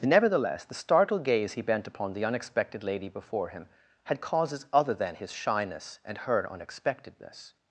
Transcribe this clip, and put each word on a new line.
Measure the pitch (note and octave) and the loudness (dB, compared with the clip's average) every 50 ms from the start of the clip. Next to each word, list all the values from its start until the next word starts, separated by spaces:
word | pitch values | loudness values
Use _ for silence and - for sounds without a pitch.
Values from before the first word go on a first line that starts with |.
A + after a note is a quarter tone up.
| B2+ | 6
Nevertheless, | C3 D#3 G3+ A#3 A3 G3 D3+ A#2 F2 D2 - - | 8 6 8 8 6 4 2 2 0 -2 -6 -8
the | - - | -12 -12
startled | - - - F3 E3 G3 - G#3+ F#3+ C#3 | -12 2 6 6 6 6 4 2 -2 2
gaze | C3 A#2+ A2 G#2+ G2 - | 2 2 2 2 -2 -4
he | A#2 | -4
bent | A2 - A2 G#2+ G2+ | 0 0 0 0 -2
upon | - - - G#2 G2 F#2+ | -8 -8 -6 -6 -6 -2
the | G2+ G#2+ | -2 -2
unexpected | A2 A#2+ A#2+ - - _ A2+ G2+ - - G#2+ G#2 | -2 -2 -4 -6 -2 _ -2 -2 -2 -6 -6 -4
lady | G2+ G2 G2 F#2+ | -4 -4 -4 -4
before | G2 F#2+ G2+ - - - G#2 F2+ E2 | -8 -10 -12 -10 -6 -4 -4 -4 -4
him | F2 F2 D#2+ - _ _ _ _ _ _ _ | -8 -14 -16 -16 _ _ _ _ _ _ _
had | - D3 C3+ | -4 -4 -4
causes | - - - E3 E3 C#3+ C#3+ C3+ - _ - | -2 -2 0 0 0 0 -4 -10 -8 _ 4
other | C#3+ D3+ C#3 A2 | 4 4 4 0
than | - G2+ F2+ E2 | 0 -2 -4 -4
his | - G2 - | -8 -10 -10
shyness | - - - - A2 G#2 G#2 F#2+ E2 D2 - - - - _ | -10 -4 -2 0 0 0 -2 -2 -6 -10 -12 -14 -18 -16 _
and | G#2 G#2+ | -12 -10
her | - - C3 A#2+ G#2 F#2 - | -8 -2 0 0 0 0 -2
unexpectedness. | F#2+ F2+ E2+ - - - _ C#3+ B2+ - - - - _ - - - - - - _ _ _ _ | -8 -12 -12 -14 -14 -4 _ -2 -2 -2 -14 -20 -18 _ -18 -18 -18 -18 -20 -20 _ _ _ _